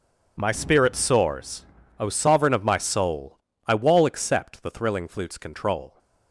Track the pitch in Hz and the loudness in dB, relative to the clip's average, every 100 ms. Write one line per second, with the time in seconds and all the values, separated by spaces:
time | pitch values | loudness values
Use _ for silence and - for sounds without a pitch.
0 | _ _ _ - 101 107 165 151 127 - | _ _ _ -4 -4 -4 0 2 2 0
1 | - 120 85 67 - - - _ _ - | 2 4 2 -2 -12 -16 -18 _ _ -6
2 | 107 - 151 156 147 120 107 95 - 107 | -4 0 2 4 4 2 0 0 0 -2
3 | 92 76 67 _ _ _ - 110 131 175 | 0 -2 -8 _ _ _ -4 0 4 4
4 | 151 - - 127 - - 87 - 113 98 | 4 0 -2 -2 -4 -14 -14 -4 -4 -4
5 | 85 - 87 - 80 76 107 82 67 _ | -6 -8 -8 -10 -16 -6 -4 -4 -6 _
6 | _ _ _ | _ _ _